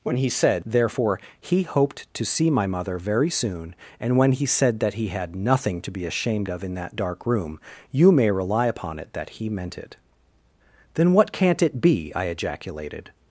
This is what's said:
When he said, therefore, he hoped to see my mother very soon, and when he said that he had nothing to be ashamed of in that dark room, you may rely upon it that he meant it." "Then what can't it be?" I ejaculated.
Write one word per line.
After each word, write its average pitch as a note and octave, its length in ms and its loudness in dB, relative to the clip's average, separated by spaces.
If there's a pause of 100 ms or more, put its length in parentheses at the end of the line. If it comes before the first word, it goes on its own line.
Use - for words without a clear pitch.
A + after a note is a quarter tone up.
When D3+ 140 -2
he C3 120 0
said, A2 360 2
therefore, A2+ 540 0 (200)
he F#3 220 0
hoped - 540 -2
to A2+ 100 -4
see D#3+ 240 0
my A#2+ 160 2
mother F#2 320 -4
very G#2 320 0
soon, E2+ 460 -6 (240)
and B2 180 2
when C3+ 140 6
he C3+ 160 0
said A#2+ 320 2
that G#2+ 160 0
he A2 140 -4
had F2 260 -6
nothing G2 460 0
to - 100 -8
be F2+ 140 -6
ashamed G#2 440 -4
of F2+ 140 -6
in F#2 100 -6
that F2+ 220 -8
dark F#2 300 -6
room, F2+ 340 -2 (320)
you E3 200 6
may A#2+ 200 4
rely G2 340 0
upon E2+ 320 -4
it D#2 160 -12
that D2+ 180 -8
he A2 180 -8
meant F#2 280 -6
it." - 200 -16 (960)
"Then F3 180 4
what G3 180 4
can't F3+ 300 2
it D3 180 2
be?" G2 360 2
I F#2 100 -2
ejaculated. D#2 840 -8 (200)